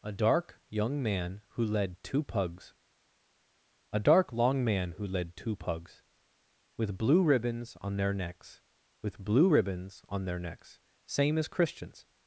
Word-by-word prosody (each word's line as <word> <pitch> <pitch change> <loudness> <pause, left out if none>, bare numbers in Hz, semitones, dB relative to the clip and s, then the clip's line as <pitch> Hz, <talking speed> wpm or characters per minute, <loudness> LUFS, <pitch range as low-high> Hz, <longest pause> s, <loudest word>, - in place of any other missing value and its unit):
"A 105 - -6
dark 110 - +2
young 115 +7 -1
man 95 -2 -2
who 115 - -1
led 100 -4 -2
two 145 +3 -1
pugs 95 -8 -4 1.2
a 105 - +1
dark 180 - +6
long 125 +3 +2
man 95 -6 0
who 105 - -6
led 90 -2 -4
two 105 +4 -4
pugs! 85 -2 -7 0.7
With 100 -4 -2
blue 150 +11 +5
ribbons 120 -5 +1
on 100 0 -4
their 100 0 +1
necks 90 -3 -8 0.4
with 105 -2 -5
blue 110 - +5
ribbons 95 - +1
on 100 -1 -4
their 90 -1 -3
necks, 85 -2 -11 0.3
same 145 +2 +2
as 155 - 0
Christians!" 170 -4 -2
105 Hz, 150 wpm, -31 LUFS, 95-125 Hz, 1.2 s, dark